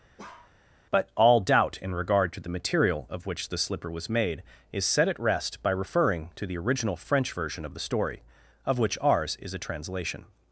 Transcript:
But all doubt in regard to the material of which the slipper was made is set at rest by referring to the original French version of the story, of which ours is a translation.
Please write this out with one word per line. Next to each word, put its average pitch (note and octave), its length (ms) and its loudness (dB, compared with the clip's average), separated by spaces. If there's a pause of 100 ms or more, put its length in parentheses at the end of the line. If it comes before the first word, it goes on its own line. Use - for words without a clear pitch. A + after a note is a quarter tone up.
(920)
But G2 240 2
all A#2 260 8
doubt G#2+ 420 2
in F#2+ 100 -4
regard F#2 400 2
to - 80 -10
the - 80 -10
material F2 640 0
of F2+ 160 -8
which - 240 -6
the F2 80 -4
slipper F2 340 -4
was E2 180 -8
made G#2+ 320 0 (300)
is - 140 -2
set D#3+ 220 2
at F3+ 120 -4
rest G#2 420 -2
by G2 100 2
referring F#2+ 640 0
to G2+ 120 -6
the F2 120 -4
original G#2 380 0
French - 360 0
version D#2+ 340 -6
of D#2 100 -8
the - 60 -12
story, G2+ 420 -2 (440)
of B2+ 120 0
which A2 220 0
ours F#2+ 400 2
is F#2 140 -8
a F2 40 -6
translation. F2+ 680 -6 (240)